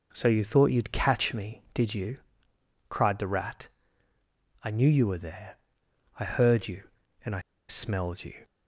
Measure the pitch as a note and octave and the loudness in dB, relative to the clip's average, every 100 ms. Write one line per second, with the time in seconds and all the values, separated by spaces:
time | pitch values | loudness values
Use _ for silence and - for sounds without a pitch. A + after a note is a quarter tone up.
0 | _ - B2 A2 G#2 C#3 C3+ B2 A2 - | _ 0 2 2 2 4 4 2 -2 0
1 | - B2 - A2+ G2+ - _ - A2+ G#2+ | 0 0 -2 -4 -10 -12 _ -2 -2 -2
2 | F#2+ C3 _ _ _ _ _ _ _ - | -6 -10 _ _ _ _ _ _ _ 0
3 | G#2+ G2+ G2 F#2+ - - - _ _ _ | 0 0 -2 -4 -4 -12 -20 _ _ _
4 | _ _ _ _ _ _ A2+ G#2+ C#3 D3 | _ _ _ _ _ _ -6 2 4 4
5 | A2 F2+ E2+ E2 G2+ - _ _ _ _ | 2 0 -8 -12 -16 -20 _ _ _ _
6 | _ - A2 - A#2+ A#2 - F#2 - _ | _ -10 -6 4 4 4 0 -12 -14 _
7 | _ _ A#2 F#2+ - _ - - - G2 | _ _ -8 -8 -10 _ -6 -2 0 -2
8 | F2+ F2 - - - _ | -2 -6 -12 -16 -20 _